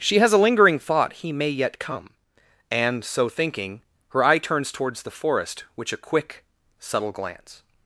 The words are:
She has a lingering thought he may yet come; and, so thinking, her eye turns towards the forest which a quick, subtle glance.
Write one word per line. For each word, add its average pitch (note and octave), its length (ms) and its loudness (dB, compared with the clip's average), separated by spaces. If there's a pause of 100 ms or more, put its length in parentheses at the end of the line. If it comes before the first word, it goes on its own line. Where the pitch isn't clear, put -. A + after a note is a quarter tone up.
She - 160 2
has A3 160 6
a G#3+ 60 6
lingering G3+ 400 6
thought D#3 340 0
he - 180 -10
may D3 180 -2
yet C3+ 280 -2
come; A2 380 -10 (560)
and, A#2 340 0
so B2 240 -2
thinking, G#2+ 540 -6 (260)
her C3 140 0
eye D#3 160 4
turns D3+ 320 -4
towards B2+ 320 -6
the - 80 -10
forest B2 540 -4 (100)
which A2+ 180 -8
a A2 40 -8
quick, - 460 -6 (360)
subtle G#2+ 320 -4
glance. - 500 -12 (240)